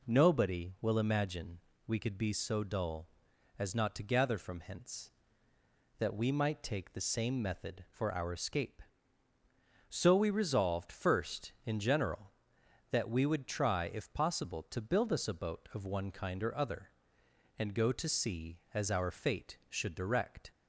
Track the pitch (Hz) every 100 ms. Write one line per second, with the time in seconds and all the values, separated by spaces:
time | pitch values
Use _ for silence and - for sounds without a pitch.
0 | - 120 170 139 98 87 87 - 113 110
1 | 107 107 98 90 85 85 _ _ - 110
2 | 117 98 110 101 - 107 104 98 87 80
3 | 80 _ _ _ _ - 101 107 107 -
4 | 104 123 131 107 - 90 - 95 - -
5 | - _ _ _ _ _ _ _ _ _
6 | 107 101 120 143 147 151 - 101 - -
7 | - - 117 131 101 87 95 90 90 -
8 | 107 90 87 87 - 147 - - - _
9 | _ _ _ _ _ _ _ _ _ -
10 | 170 190 214 202 180 127 92 85 - -
11 | 185 110 - - - - - 107 101 151
12 | 101 - - _ _ _ _ _ _ 120
13 | 110 120 143 156 131 - 131 92 87 107
14 | - - 160 - 90 85 - - 110 190
15 | 226 165 - 82 85 82 - 107 98 98
16 | 98 - 95 92 110 139 131 - - _
17 | _ _ _ _ _ - 107 101 113 135
18 | 160 - 117 82 82 82 _ 107 98 95
19 | 90 - - 95 - - _ - 104 82
20 | 95 120 - - - _